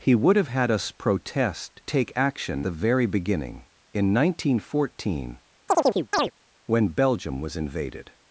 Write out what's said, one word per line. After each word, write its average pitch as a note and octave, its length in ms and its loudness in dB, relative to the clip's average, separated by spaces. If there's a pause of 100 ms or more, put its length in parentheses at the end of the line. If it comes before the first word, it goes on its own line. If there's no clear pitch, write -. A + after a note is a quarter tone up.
He B2+ 140 6
would C#3 200 4
have F3+ 140 0
had B2 240 0
us G#2+ 220 -2
protest - 920 -2
take C3 280 -2
action F#2 520 -2
the F#2 80 0
very A2+ 360 2
beginning, E2+ 580 -2 (300)
in G2 180 2
nineteen C3+ 460 2
fourteen, E2+ 800 -4 (1300)
when A2 240 2
Belgium E2+ 500 0
was D2+ 160 -6
invaded. D2 560 -6 (180)